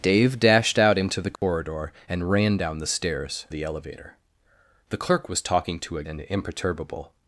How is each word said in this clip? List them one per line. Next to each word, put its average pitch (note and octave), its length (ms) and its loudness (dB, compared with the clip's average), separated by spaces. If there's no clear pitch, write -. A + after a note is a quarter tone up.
Dave A2+ 380 4
dashed A2+ 400 6
out G#2+ 180 6
into F#2+ 240 0
the F#2 100 -4
corridor D#2+ 600 -4
and F2 200 -2
ran G2+ 280 4
down D#2+ 220 -4
the D#2 80 -6
stairs, C#2+ 600 -4
the D#2 160 -8
elevator. D#2 540 -10
The - 80 -4
clerk - 320 -2
was F#2 120 -4
talking F2 400 -2
to - 160 -8
a D2+ 100 -6
and D#2 140 -10
imperturbable. F2 880 -6